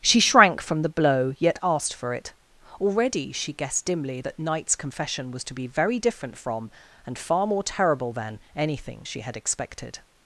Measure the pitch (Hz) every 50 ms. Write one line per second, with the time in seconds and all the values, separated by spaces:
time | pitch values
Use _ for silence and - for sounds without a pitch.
0 | - - - 233 - - - 247 214 180 - - - - 165 156 156 160 - -
1 | 156 147 135 131 131 131 139 - 170 165 - - - 180 160 147 - - - -
2 | - 123 123 - - - - _ _ _ _ _ - - - - 190 202 196 220
3 | 247 262 - 175 135 135 127 - - - 139 - 147 135 - - - 185 180 165
4 | 143 135 127 127 - - - - 156 160 160 160 147 - - - - 143 - -
5 | 156 - - - 131 127 123 127 - - 131 131 127 123 - 151 160 208 247 240
6 | 226 233 - - - 123 - - - 127 113 113 113 110 - - - - - -
7 | - 135 123 - - - 165 180 202 214 208 196 196 - - - 190 170 147 131
8 | 131 120 113 123 110 110 107 101 - - - 151 151 156 147 131 - - 117 104
9 | - - - 123 110 127 113 107 _ - - - 127 - - - 131 117 - -
10 | - _ _ _ _